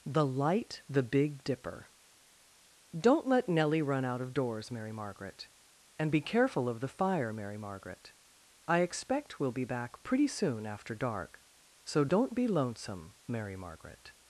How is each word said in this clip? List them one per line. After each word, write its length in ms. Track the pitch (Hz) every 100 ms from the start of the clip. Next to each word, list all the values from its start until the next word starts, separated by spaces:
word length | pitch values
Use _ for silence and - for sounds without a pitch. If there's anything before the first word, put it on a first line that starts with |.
The 200 | - 147
Light 560 | 143 131 143 202 - - -
the 140 | 139
Big 400 | 120 139 151 139
Dipper 460 | - 123 78 - - - - _ - - - _ - - _ 165
"Don't 300 | 226 311 262
let 200 | 254 208
Nellie 360 | 165 156 160
run 200 | 143 135
out 160 | 127 123
of 140 | 127
doors, 400 | 131 123 110 -
Mary 220 | 120 110
Margaret, 560 | 110 104 98 98 - - - _ _ _ -
and 120 | 156
be 120 | 151
careful 480 | - 226 262 156 123
of 100 | 113
the 80 | 131
fire, 460 | - 190 180 117
Mary 240 | 110 101 104
Margaret. 560 | 104 98 90 92 - - - - - - -
I 120 | 170
expect 640 | 175 - - 269 285 -
we'll 120 | 135
be 140 | 123 127
back 360 | 123 120 -
pretty 240 | - 262 294
soon 400 | - 180 113 107
after 280 | 104 -
dark, 500 | 110 127 104 82 - - - _ -
so 220 | - 156
don't 280 | 139 185 262
be 140 | 233 247
lonesome, 720 | 170 127 113 - 95 82 - -
Mary 300 | 117 104 95
Margaret." 560 | 90 80 - - - -